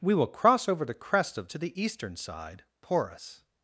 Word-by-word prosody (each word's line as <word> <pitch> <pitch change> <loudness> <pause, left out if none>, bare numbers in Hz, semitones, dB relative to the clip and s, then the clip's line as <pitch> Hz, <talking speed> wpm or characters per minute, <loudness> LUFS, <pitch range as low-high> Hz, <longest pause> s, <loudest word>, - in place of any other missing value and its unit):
We 205 +3 +4
will - - +4
cross 240 +2 +5
over 185 -5 +1
the 120 -5 -6
crest 200 -3 0
of - - -8
to 165 - -9
the 170 +1 -6
eastern 215 - -4
side, 85 - -11 0.2
Porus. - - -3
190 Hz, 200 wpm, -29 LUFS, 155-215 Hz, 0.2 s, cross